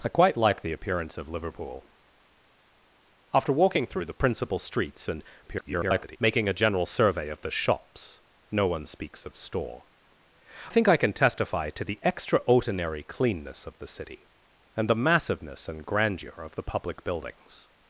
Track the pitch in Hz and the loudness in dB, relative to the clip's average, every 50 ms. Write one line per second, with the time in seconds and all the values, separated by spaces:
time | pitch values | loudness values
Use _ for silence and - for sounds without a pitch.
0 | - 117 - - 175 190 - 120 113 104 98 - - 82 78 - - 101 92 87 | -4 0 4 6 4 6 6 4 4 4 4 4 -2 -6 -6 -4 -2 -2 -2 -2
1 | 82 82 - - 73 73 80 82 82 82 78 - 82 69 64 69 - _ _ _ | -2 -4 -8 -10 -10 -8 -8 -6 -6 -6 -8 -8 -10 -10 -10 -12 -14 _ _ _
2 | _ _ _ _ _ _ _ _ _ _ _ _ _ _ _ _ _ _ _ _ | _ _ _ _ _ _ _ _ _ _ _ _ _ _ _ _ _ _ _ _
3 | _ _ _ _ _ _ - 135 - - 135 143 185 190 - 170 127 - - 95 | _ _ _ _ _ _ 2 2 2 4 4 4 4 4 4 0 -2 -2 -4 -6
4 | 87 78 - _ - 127 113 - - - 95 87 - - - 120 92 71 - - | -6 -6 -4 _ 0 0 2 0 -2 -2 -2 -4 -4 -4 -2 -2 -2 -2 -4 -6
5 | - - 85 78 - - - - _ - - 95 - - 76 87 85 95 95 92 | -6 -4 -6 -6 -8 -16 -20 -20 _ -8 -8 -8 -6 -2 -2 -2 2 2 2 0
6 | - - - - 113 110 - 117 107 98 92 - 110 110 101 92 87 - - - | 0 -6 -6 0 0 2 2 2 0 0 2 4 2 4 4 2 0 0 2 4
7 | 117 101 85 82 76 76 76 - - 78 - - - - 101 - - _ _ - | 4 4 4 2 -4 -6 -8 -8 -8 -6 -4 -2 0 0 0 0 -2 _ _ -16
8 | - - - - _ _ _ _ _ _ 110 104 101 90 87 78 76 - - _ | -14 -14 -16 -20 _ _ _ _ _ _ 0 2 2 2 0 -2 -4 -8 -10 _
9 | - 76 - - - 76 - - - - - 92 76 60 60 62 - _ _ _ | -10 -12 -12 -14 -14 -12 -10 -10 -8 -4 -4 -4 -4 -6 -10 -14 -18 _ _ _
10 | _ _ _ _ _ _ _ _ _ - - - - - - 233 226 208 170 147 | _ _ _ _ _ _ _ _ _ -20 -20 -18 -16 2 2 4 6 6 6 6
11 | - 110 - - 139 123 - - 107 - - 85 78 76 - - - - 104 - | 4 2 4 4 4 4 4 2 -2 -2 0 -4 -4 -4 -6 -6 -6 -6 -6 0
12 | - 180 - - - - - - - - 123 127 - 120 98 92 85 82 78 76 | 0 0 0 0 -2 2 2 2 6 6 6 6 6 2 -2 -2 -2 -4 -4 -6
13 | 76 - - - 131 120 98 82 71 69 67 - - 80 - _ - - - - | -10 -12 -2 0 0 0 0 -2 -6 -10 -12 -10 -12 -12 -12 _ -12 -12 -10 -10
14 | - - - - _ _ _ _ _ _ _ _ _ _ _ 113 107 107 113 113 | -10 -12 -14 -18 _ _ _ _ _ _ _ _ _ _ _ -2 2 2 2 2
15 | 123 156 170 160 - - 98 - - 76 67 - - - 80 78 78 - 92 104 | 4 2 2 2 2 -2 -4 -4 -6 -12 -10 -10 -10 -10 -10 -10 -6 -2 0 2
16 | 110 107 98 78 - - - - 80 78 - - - - - 101 - 85 82 - | 2 2 0 -4 -8 -12 -12 -12 -14 -10 -10 -8 -8 -4 -6 -4 -4 -4 -8 -6
17 | _ 98 90 80 - 58 - _ _ - - - - _ _ _ _ | _ -4 -4 -4 -6 -10 -14 _ _ -18 -18 -18 -18 _ _ _ _